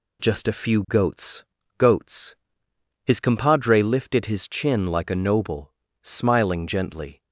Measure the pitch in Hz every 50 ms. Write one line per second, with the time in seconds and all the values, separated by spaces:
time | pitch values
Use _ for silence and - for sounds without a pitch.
0 | _ _ _ _ - 113 104 - - 110 104 - - 117 113 107 95 - 113 107
1 | 98 82 - - - - - - _ _ _ _ _ _ _ _ 123 123 107 -
2 | - - - - - - - _ _ _ _ _ _ _ _ _ _ _ _ _
3 | _ - 123 - - 127 120 107 117 147 156 147 127 117 113 107 104 107 120 131
4 | - - - 120 98 107 110 98 - - - - - 143 131 107 95 90 85 85
5 | 80 - 95 92 92 101 104 110 104 - 80 71 73 _ _ _ _ _ _ _
6 | _ - - - - 123 120 120 110 92 90 85 85 82 - 95 90 - - 80
7 | 76 71 73 _ _ _